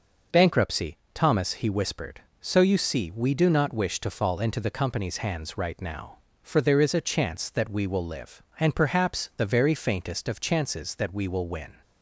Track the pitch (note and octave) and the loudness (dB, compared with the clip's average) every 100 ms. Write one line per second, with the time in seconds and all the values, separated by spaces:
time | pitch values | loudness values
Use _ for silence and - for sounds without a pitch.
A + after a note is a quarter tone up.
0 | _ _ _ E3 F3+ - G2 - E2 - | _ _ _ 6 6 4 0 -2 -6 -8
1 | _ - D#3 G#2+ F2+ - A2 G2 F#2+ - | _ 0 2 4 0 -2 -2 0 -2 -4
2 | C#2+ - _ _ - F#3 F#3+ G3+ - C3 | -12 -14 _ _ 0 4 4 4 0 -2
3 | E2+ G#2 B2+ C3+ F3+ D3+ C#3+ A2 F#2 - | -2 -2 -2 2 4 4 2 0 -2 -2
4 | G#2 - A#2 F2+ A2+ A2+ G#2 - C3+ A#2 | -6 -2 -2 0 -2 -2 -4 -2 -2 -2
5 | F#2 - G#2+ E2+ D#2+ - F2 - F2 D#2 | -4 -4 -4 -4 -8 -6 -6 -4 -8 -8
6 | B1 - _ _ - D#3 C3+ C#3+ D3+ E3+ | -12 -20 _ _ 0 2 4 4 4 0
7 | - - G#2+ E2+ - - G#2 G2+ G2 F#2 | -2 -2 -2 -4 -6 -4 -2 -2 0 -2
8 | E2+ D2+ A#1+ - _ - D#3+ - D3 F3+ | -2 -8 -12 -20 _ 0 0 2 2 2
9 | F3+ - - - G#2 A#2+ C#3+ D3+ - F#2+ | 0 -2 -8 -4 0 4 2 2 0 -2
10 | - E2+ - A2 - E3 C#3 D#2+ D2+ - | -4 -6 -6 -6 -2 0 0 -6 -8 -4
11 | G2+ G2+ F#2+ F#2 F2 E2+ D2 - _ _ | -4 -2 -2 -2 -4 -6 -10 -18 _ _